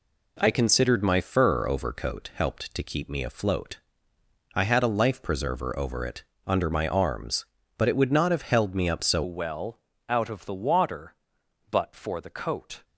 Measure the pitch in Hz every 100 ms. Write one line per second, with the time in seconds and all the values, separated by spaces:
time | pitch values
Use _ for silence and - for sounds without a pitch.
0 | _ _ _ - - - 113 - 127 117
1 | 98 92 - 131 120 64 55 67 62 -
2 | - - - - 76 - - - - 73
3 | 71 71 62 - 101 92 - - _ _
4 | _ _ _ _ _ 98 98 120 120 104
5 | 123 127 - 71 71 65 64 64 67 62
6 | 62 - _ _ - 95 82 78 80 95
7 | 87 55 - - - _ _ - 113 107
8 | 131 147 175 170 - 120 104 95 87 82
9 | - 85 90 87 82 78 101 - _ _
10 | - 120 110 104 - 95 117 180 175 80
11 | 78 _ _ _ _ _ _ 101 - -
12 | 110 87 82 - - 107 _ - _